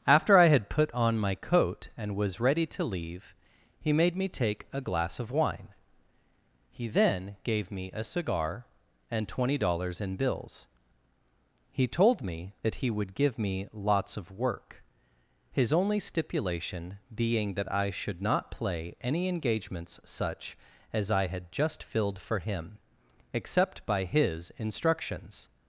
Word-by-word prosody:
After 195 +6 +8
I 175 -1 +11
had 130 -10 +5
put 155 0 +2
on 115 -2 +2
my 100 -2 0
coat - - +1
and 105 -1 -4
was 100 -1 -1
ready 140 +7 +3
to - - -3
leave, 90 -2 -7 0.5
he 155 - +1
made 165 +3 +4
me 190 +1 0
take 110 - -2
a 135 - -3
glass 85 -9 -2
of 120 -2 -5
wine; 145 -7 -1 1.0
he 120 - -6
then 100 -2 +2
gave 105 -5 -1
me 95 -1 -7
a 110 - -2
cigar 120 - -1 0.5
and 110 -2 -1
twenty 130 +6 0
dollars 90 -4 -1
in 95 -3 -3
bills. 130 +5 -3 1.0
He 130 - +1
told 200 - +4
me 90 +1 -7
that 110 - -1
he 130 - -1
would 105 -4 -3
give 140 0 +1
me 100 -3 -2
lots 105 -2 +1
of 100 -3 -9
work, 120 +3 -4 0.7
his 130 +1 +2
only 200 +5 +3
stipulation 90 - -3
being 110 -3 0
that 100 -1 -2
I 100 0 +1
should 95 -1 -4
not 105 +2 0
play 85 -2 -4
any 160 +9 0
engagements 110 - -2
such - - -3 0.4
as 110 -1 0
I 95 -2 +3
had 90 -1 -8
just 155 - 0
filled 100 -3 -2
for 110 +1 -2
him, 100 0 -6 0.6
except - - +2
by 100 -3 +1
his 85 - +1
instructions. 110 - -2
105 Hz, 150 wpm, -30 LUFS, 95-130 Hz, 1.0 s, I